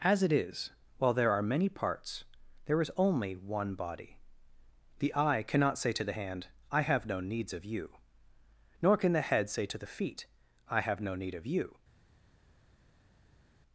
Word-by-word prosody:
As 195 +2 +5
it 180 -4 +4
is, 145 - 0 0.3
while 125 -2 +4
there 120 -1 +4
are 100 0 +2
many 145 - +2
parts, 195 - -4 0.4
there 155 +2 +3
is 160 - 0
only 140 - +2
one 100 +1 -4
body. 85 -2 -8 0.8
The 145 - 0
eye 145 -5 +3
cannot 140 +2 +3
say 120 - +1
to 110 - -1
the 100 -1 -3
hand, 95 -3 -6 0.2
"I 150 +1 +4
have 135 -5 +2
no 100 -4 -3
needs 110 +5 -4
of - - -8
you," 110 +1 -6 0.8
nor 205 +5 +7
can 185 -1 +3
the 160 -2 +4
head 105 -6 +2
say 105 - -1
to 100 - -6
the - - -11
feet, - - -6 0.4
"I 115 - +3
have 105 -1 -1
no 95 -2 -3
need 95 0 -6
of 80 - -10
you." - - -2
115 Hz, 175 wpm, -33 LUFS, 100-150 Hz, 0.8 s, nor